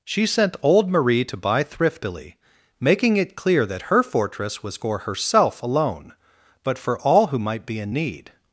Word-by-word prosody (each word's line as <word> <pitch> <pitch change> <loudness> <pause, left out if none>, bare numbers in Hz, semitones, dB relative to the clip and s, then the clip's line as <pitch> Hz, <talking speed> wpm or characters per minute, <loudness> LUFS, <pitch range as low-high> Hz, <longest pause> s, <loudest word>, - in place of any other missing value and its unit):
She 210 +2 -1
sent 210 -3 +1
old 185 +7 +5
Marie 125 -9 +3
to - - -10
buy 100 +9 +1
thriftily, 145 - -4 0.4
making 210 +4 +3
it 190 -3 -1
clear 185 - +2
that 95 -3 -8
her 250 - +4
fortress 105 - -4
was 105 -1 -8
for 110 -1 -4
herself - - +1
alone, 135 +4 -2 0.5
but - - -2
for - - -4
all 210 +4 +5
who 130 - -3
might 110 +1 -5
be 110 -1 -7
in 105 +3 -7
need. 145 -2 -5
135 Hz, 175 wpm, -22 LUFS, -, 0.5 s, old